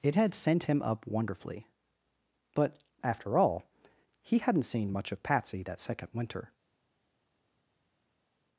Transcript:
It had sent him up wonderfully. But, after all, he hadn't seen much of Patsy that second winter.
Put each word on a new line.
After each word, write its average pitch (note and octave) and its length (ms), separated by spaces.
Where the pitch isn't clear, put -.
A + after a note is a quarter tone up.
It C#3+ 120
had G#3 180
sent D#3+ 300
him D3 180
up A2 240
wonderfully. G#2 600
But, D3 220
after A#2 340
all, G2+ 260
he - 180
hadn't F#3 240
seen G#2 300
much G2 200
of G2 100
Patsy G#2+ 420
that F2+ 160
second - 340
winter. - 380